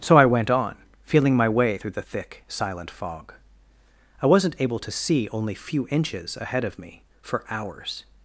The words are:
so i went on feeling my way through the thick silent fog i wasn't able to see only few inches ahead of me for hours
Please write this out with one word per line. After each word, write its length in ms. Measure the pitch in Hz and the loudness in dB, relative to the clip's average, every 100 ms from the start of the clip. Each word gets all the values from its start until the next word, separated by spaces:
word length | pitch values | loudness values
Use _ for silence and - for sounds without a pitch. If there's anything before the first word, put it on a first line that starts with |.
so 160 | - 160 | 8 8
i 80 | |
went 240 | 131 120 110 | 8 4 2
on 280 | 127 104 - - _ | 0 -2 -10 -20 _
feeling 300 | - 151 139 | 2 4 4
my 120 | 127 113 | 4 4
way 300 | 110 120 98 | 2 0 -2
through 160 | 107 | -6
the 100 | 101 | -8
thick 440 | - 107 - - _ | -8 -10 -10 -18 _
silent 440 | - 101 87 85 | -6 -6 -6 -12
fog 420 | - 92 82 80 - _ - _ _ _ _ _ - | -10 -10 -10 -16 -20 _ -20 _ _ _ _ _ -2
i 40 | 139 | 4
wasn't 280 | 190 185 - | 4 2 -2
able 200 | 131 117 | -4 -4
to 140 | - | -6
see 360 | - - 151 107 | -8 -2 0 0
only 240 | 110 110 | -4 -4
few 340 | 95 - 147 120 | -6 -6 -6 -2
inches 460 | 147 156 92 85 - | -2 -2 -6 -10 -12
ahead 280 | 110 127 | -6 -4
of 140 | 110 - | -4 -8
me 260 | 87 - _ _ | -18 -20 _ _
for 220 | - 123 - | -8 -8 -6
hours 560 | 107 104 76 - - - _ | -8 -8 -10 -14 -14 -18 _